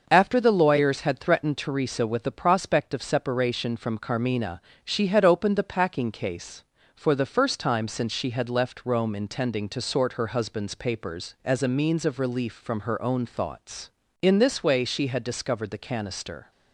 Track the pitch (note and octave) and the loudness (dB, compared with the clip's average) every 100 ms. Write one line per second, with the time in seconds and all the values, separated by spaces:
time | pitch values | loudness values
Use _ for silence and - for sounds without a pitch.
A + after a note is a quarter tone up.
0 | _ E3+ G3 B3 A3+ G3 D3+ D3 C#3+ C3+ | _ 6 6 4 4 6 6 6 4 2
1 | D#3 B2+ - E3+ D#3 C#3+ - C#3 B2+ - | -2 -2 2 2 2 -2 -4 -4 -2 -2
2 | A2+ A2+ C#3 - F3 F#3 - D#3 - C3 | -2 0 -4 0 2 2 2 0 0 -8
3 | - C#3+ - B2 B2 - B2 A#2 B2 A2 | -2 -2 0 0 0 -2 -4 -4 -4 -6
4 | - A#2 B2 B2+ G2+ E2+ _ - - - | -2 -2 0 0 -2 -8 _ -20 -8 -2
5 | G3+ G#3 F#3+ E3+ G#3+ G3+ G3+ - F3+ - | 2 6 6 6 2 0 -2 -2 -2 0
6 | A#2 - G#2 F2 - - _ _ _ _ | -4 -4 -6 -6 -12 -20 _ _ _ _
7 | - C3+ C3+ - C4+ - D3 A#2 A2 - | -2 0 0 0 0 -2 -2 -2 -2 -4
8 | A#2 - C3 A#2 A#2+ B2 B2 - B2 A#2+ | -4 -4 -4 -4 -2 0 0 -4 -2 0
9 | A2+ G2+ G#2 - B2+ G#2+ G2+ B2 - C#3+ | 0 -4 -6 -4 -2 -2 -6 -6 -2 0
10 | B2+ - A2 A#2+ A2 A2 G2+ - B2+ A2+ | 0 -2 -2 -2 -2 -6 -8 -4 -4 -4
11 | F#2+ E2+ - - - C3 C3 C3 D#3 E3 | -6 -10 -12 -10 -4 0 0 0 0 0
12 | D#3 B2+ B2+ B2 A#2 - - A2 A#2 A2 | 0 -2 -2 -2 -4 -8 -6 -4 -2 -2
13 | A#2+ B2+ A#2+ - F2 C2 - - - _ | -2 -2 -2 -4 -4 -6 -16 -16 -18 _
14 | _ _ F3+ G3 C4 - E3 B2+ B2 - | _ _ 2 4 2 2 2 2 0 -2
15 | C#3 B2 A#2 - - A2+ G#2+ G#2+ - A#2 | -2 -2 -4 -6 -4 -4 -4 -8 -6 -6
16 | G2+ - - D2+ - _ _ | -6 -8 -12 -14 -16 _ _